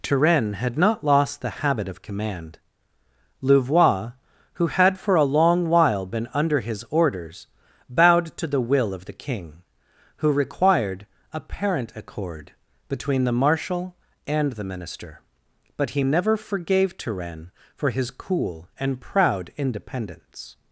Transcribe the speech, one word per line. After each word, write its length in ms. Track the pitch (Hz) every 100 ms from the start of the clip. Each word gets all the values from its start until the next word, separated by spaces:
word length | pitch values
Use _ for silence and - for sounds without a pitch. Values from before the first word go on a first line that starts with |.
Turenne 520 | - 135 156 160 110
had 240 | 95 123 123
not 260 | 190 214
lost 380 | 147 143 143 -
the 200 | 113 -
habit 260 | 147 123 95
of 140 | 90
command; 560 | - 101 107 90 80 - _ _ _ _ _ _ _ _
Louvois, 720 | 131 139 123 160 160 95 113 - _ _ _
who 140 | - 170
had 320 | - 185 190
for 140 | -
a 80 | 180
long 460 | 143 147 165 175 170
while 380 | 170 151 101 95
been 200 | 113 117
under 260 | 147 160 147
his 240 | 110 104 117
orders, 580 | 156 160 95 82 85 - _ _ _ -
bowed 480 | 123 175 175 165 -
to 100 | 156
the 140 | 135
will 320 | 120 135 107
of 120 | 95 -
the 80 |
king, 480 | - - 113 82 80 _ _ _ _ _ _
who 140 | 151
required 760 | 143 135 - 190 165 101 95 101 _ _
apparent 600 | 156 - - 202 160 113 110
accord 560 | - - 92 80 76 _ _ _ _
between 380 | 131 - 135 127
the 60 |
marshal 640 | 120 139 160 - 180 185 _ _ _ -
and 280 | 151 147
the 100 | 107
minister, 580 | 98 90 85 - 82 78 _ _ _ _ _ -
but 160 | 139
he 120 | 143
never 340 | 135 156 190 220
forgave 600 | - 196 170 190 190 -
Turenne 540 | - 95 87 80 87 _ _
for 160 | _ 143
his 200 | 113 123
cool 580 | - - 180 104 82 85 _
and 220 | 135 131
proud 500 | - 196 165 98 87 -
independence. 1000 | 135 110 - 131 101 80 _ - - - _